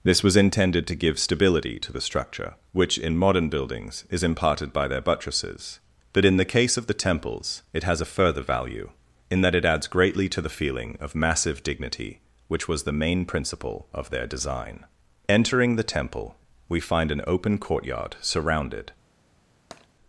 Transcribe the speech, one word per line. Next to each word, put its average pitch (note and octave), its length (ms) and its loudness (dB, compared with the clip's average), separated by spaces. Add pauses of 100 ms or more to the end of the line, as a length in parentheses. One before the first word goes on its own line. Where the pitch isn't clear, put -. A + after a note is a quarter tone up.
This F2+ 200 4
was G2 140 6
intended F#2 500 4
to E2+ 80 -4
give D#2 240 0
stability D#2 600 2
to - 120 -10
the C2+ 100 -8
structure, - 520 -6 (200)
which F2+ 240 2
in E2 200 0
modern F#2 320 4
buildings B1 600 -6
is F2+ 140 0
imparted D#2+ 500 0
by C#2+ 140 0
their C2 140 -2
buttresses; - 800 -4 (320)
but G2 140 4
in F#2+ 120 8
the F#2 140 2
case A#2+ 240 4
of A2+ 120 -4
the G#2+ 80 0
temples - 680 -2 (100)
it D#2+ 120 -2
has E2+ 180 0
a - 100 -4
further E2 300 2
value A#1+ 480 -4 (400)
in F#2 120 2
that F2+ 140 4
it E2+ 80 4
adds D#2+ 240 2
greatly F#2+ 400 2
to F2+ 140 -4
the D2+ 80 -6
feeling B1 500 -6
of D2 140 -10
massive D#2+ 480 0
dignity B1+ 580 -8 (280)
which E2 200 -4
was D#2 160 -2
the D2 180 -2
main F2 240 0
principle C2+ 680 -6
of - 160 -8
their A#1+ 160 -6
design. B1+ 600 -8 (440)
Entering A#2 460 4
the A2+ 160 -2
temple A#1+ 440 -6 (320)
we E2+ 120 0
find D#2+ 320 0
an D2 160 -2
open G2 320 0
courtyard - 640 -4
surrounded D2+ 680 -2 (1160)